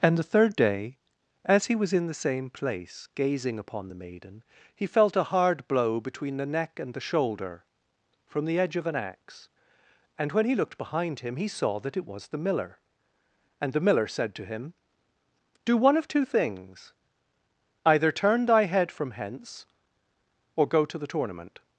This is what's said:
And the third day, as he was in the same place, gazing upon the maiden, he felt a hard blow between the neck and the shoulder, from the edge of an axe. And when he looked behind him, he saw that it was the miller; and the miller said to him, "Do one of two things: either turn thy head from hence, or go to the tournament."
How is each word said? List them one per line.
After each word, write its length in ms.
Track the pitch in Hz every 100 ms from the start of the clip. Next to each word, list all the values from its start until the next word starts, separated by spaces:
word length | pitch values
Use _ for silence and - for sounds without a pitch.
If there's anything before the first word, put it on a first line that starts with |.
And 140 | 165 165
the 60 |
third 320 | 160 214 226
day, 400 | 208 110 98 110 135 _ _ _ _
as 220 | - 202 -
he 80 |
was 180 | 226 196
in 140 | 180 170
the 60 |
same 360 | 156 147 131 131
place, 580 | - 139 95 87 - -
gazing 440 | - 139 143 123 113
upon 320 | - 110 95
the 60 | 90
maiden, 480 | 90 90 95 104 _ _ _
he 120 | _ 196
felt 300 | 226 214 190
a 80 |
hard 440 | 160 185 180 156 -
blow 320 | 131 117 113
between 380 | 120 - 143 135
the 80 | 139
neck 340 | 160 165 -
and 140 | 131
the 80 | 127
shoulder, 640 | - 165 127 101 95 85 _ _ _ _ _ _ _
from 200 | 151 156
the 120 | 165
edge 200 | 180 175
of 80 | 160
an 100 | 147
axe. 540 | 98 - - - - _ _ _ _ _ _ -
And 140 | 151
when 140 | 180 220
he 100 | 247
looked 220 | 160 -
behind 420 | - 160 175 139
him, 160 | 123 127
he 120 | 202
saw 320 | - 117 104
that 180 | 127 190
it 100 | 170
was 200 | 101 -
the 100 | 151
miller; 400 | 180 165 90 - _ _ _ _ _ _ _ _
and 140 | 139
the 80 | 147
miller 260 | 190 143 107
said 260 | - 113 98
to 100 | 95
him, 260 | 110 143 - _ _ _ _ _ _ _ _ -
"Do 100 | 233
one 220 | 262 302
of 100 | 302
two 160 | 294
things: 680 | 269 226 139 95 92 92 - _ _ _ _ _ _ _ _ _
either 260 | 165 156 156
turn 360 | - 202 233 240
thy 180 | 226
head 280 | 196 190 180
from 200 | - 135
hence, 540 | 117 104 120 240 - - _ _ _ _ _ _ _ _ -
or 100 | 143
go 200 | 160 151
to 120 | 156
the 100 | 147
tournament." 520 | 160 117 87 85 - _